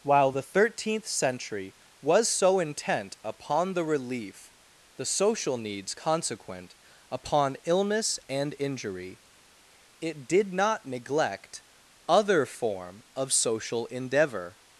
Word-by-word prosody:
While 140 -2 +6
the 135 0 -3
Thirteenth 220 - +1
Century 100 -7 -2 0.3
was 205 +11 +5
so 190 -2 +5
intent 145 - -3
upon 150 - -2
the 175 -1 0
relief 125 -9 -5 0.4
the 130 - -7
social 205 - +1
needs 100 -3 -6
consequent 110 - -4 0.3
upon 140 -3 0
illness 200 +5 +2
and 140 +2 -3
injury, 110 -10 -7 0.8
it 155 -6 -8
did 195 +2 +3
not 205 +1 +1
neglect 130 -3 -3 0.5
other - - +5
form 95 +3 -6
of 135 0 -3
social 115 0 +2
endeavor. 125 - -1
135 Hz, 110 wpm, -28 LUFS, 115-170 Hz, 0.8 s, While